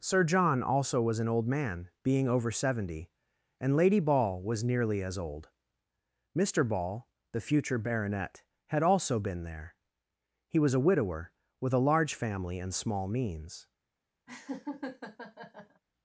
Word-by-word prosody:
Sir 190 -1 +4
John 165 -6 +4
also 135 0 +1
was 115 -1 +1
an 115 - 0
old 115 0 0
man, 115 - -2
being 135 0 +2
over 120 -1 +1
seventy, 100 - -3 0.5
and 135 +2 +1
Lady 190 +7 +6
Ball 130 - +2
was 110 +3 -3
nearly 120 -5 0
as 95 0 -5
old. 80 -4 -8 0.8
Mister 185 -1 +2
Ball, 105 0 -3 0.3
the 115 - -3
future 145 -1 +1
baronet, 105 -5 -3 0.3
had 150 -1 0
also 165 - +4
been 95 -4 -5
there. 80 0 -12 0.7
He - - -1
was 145 -4 +4
a 130 - +4
widower, 95 - +1 0.3
with 130 0 -2
a 130 0 +4
large 155 0 +3
family 95 -6 -5
and 90 +1 -7
small 100 -1 -2
means. 95 -8 -5
115 Hz, 140 wpm, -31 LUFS, 95-140 Hz, 0.8 s, Lady